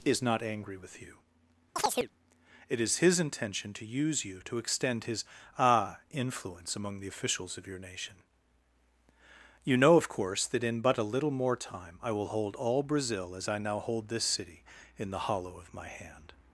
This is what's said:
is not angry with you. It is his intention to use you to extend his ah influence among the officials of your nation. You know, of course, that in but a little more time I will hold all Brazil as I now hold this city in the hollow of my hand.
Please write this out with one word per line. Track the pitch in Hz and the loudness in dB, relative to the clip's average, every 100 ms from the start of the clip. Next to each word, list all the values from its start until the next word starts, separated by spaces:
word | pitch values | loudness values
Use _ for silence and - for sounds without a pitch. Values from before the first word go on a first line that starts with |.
is | - 120 | 2 2
not | 123 113 | 2 0
angry | 113 107 98 95 | -2 -6 -8 -12
with | 92 - | -14 -18
you. | 87 - _ _ _ _ _ - - - - _ _ _ _ - - | -18 -20 _ _ _ _ _ 0 0 0 -4 _ _ _ _ -20 -4
It | 123 | 0
is | 110 - | 2 6
his | 170 180 | 6 6
intention | 151 - 110 95 104 | 0 -2 -4 -4 -8
to | 98 | -10
use | 110 127 151 143 | -6 -2 0 -2
you | 101 92 | -4 -10
to | - 120 | -6 -4
extend | - - 135 117 | -2 0 0 0
his | 110 110 - - - - | -2 -6 -6 -16 -12 4
ah | 127 120 98 - _ | 6 6 4 -8 _
influence | 147 123 - 98 87 87 | -4 -4 -4 -10 -10 -8
among | 104 101 98 | -6 -6 -8
the | 98 | -10
officials | - 120 - 92 - | -4 -2 -2 -6 -10
of | 95 | -10
your | 92 | -12
nation. | 92 92 - 92 _ _ _ _ _ _ _ _ _ _ - - - - - | -12 -12 -12 -14 _ _ _ _ _ _ _ _ _ _ -20 -20 -20 -8 2
You | 127 | 8
know, | 139 170 | 10 10
of | - | 6
course, | - 92 98 - | -2 -2 0 0
that | 120 | 0
in | 117 117 | 0 2
but | 123 127 | 4 4
a | |
little | 107 123 151 | 0 0 0
more | 131 127 123 | 0 0 0
time | - 92 87 85 | -4 -12 -12 -8
I | 120 | -4
will | 104 95 | -2 0
hold | 107 104 | -2 -2
all | - 120 127 | -2 0 0
Brazil | 143 151 127 101 90 | 2 0 0 -4 -4
as | 92 95 | -6 -4
I | 104 | -2
now | 104 104 | -2 -2
hold | - 113 107 | -2 -4 -2
this | 117 | -2
city | - - 87 80 - - - - | 0 -2 -6 -16 -20 -20 -20 -8
in | 101 | -6
the | 95 - | -4 -2
hollow | 101 90 87 | -2 -2 -12
of | 87 | -16
my | 92 87 | -14 -14
hand. | - 85 78 - - - | -14 -16 -18 -20 -20 -20